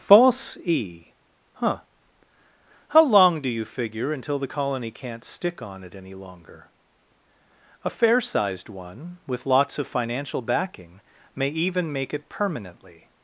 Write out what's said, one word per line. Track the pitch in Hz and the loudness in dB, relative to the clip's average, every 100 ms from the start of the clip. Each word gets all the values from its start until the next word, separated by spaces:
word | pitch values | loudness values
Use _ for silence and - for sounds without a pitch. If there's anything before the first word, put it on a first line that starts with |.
"False | - 208 254 226 - - | 10 8 10 4 -2 -2
E, | - 156 95 85 - _ _ _ _ | -2 -2 -2 -10 -20 _ _ _ _
huh? | - 233 101 _ _ _ _ _ _ _ _ _ _ _ | -2 -2 -2 _ _ _ _ _ _ _ _ _ _ _
How | 311 | 4
long | 302 208 180 160 | 6 8 6 4
do | 135 | -2
you | 113 | -2
figure | 110 - 117 110 135 | -4 -4 -4 -2 -4
until | 143 123 143 | -4 -4 -4
the | 135 | -2
colony | - 139 131 117 | -2 -2 -2 -6
can't | - 127 117 - | -8 -10 -8 -8
stick | - 175 175 | -4 -4 -6
on | 107 95 | -10 -10
it | 92 | -12
any | 98 95 | -12 -12
longer?" | 95 95 90 85 85 80 _ _ _ _ _ _ _ _ _ _ _ | -12 -12 -14 -18 -20 -20 _ _ _ _ _ _ _ _ _ _ _
"A | 180 | -6
fair | - 226 233 | 0 2 2
sized | - 120 101 92 - | 0 -2 -2 -4 -10
one, | 95 90 98 170 175 - | -12 -12 -12 -14 -14 -6
with | 123 135 | -6 2
lots | 131 139 - | 2 2 -2
of | 135 | -4
financial | 127 117 123 143 139 | -4 -2 -4 -4 -6
backing, | 113 127 185 - 85 92 _ _ - 131 | -2 -2 -2 -10 -20 -20 _ _ -16 -4
may | 139 | -4
even | 160 180 180 165 | 0 -2 0 -2
make | 143 135 | -4 -4
it | 147 _ | -6 _
permanently. | - 202 139 98 85 92 82 _ _ | -4 -2 -2 -8 -14 -20 -20 _ _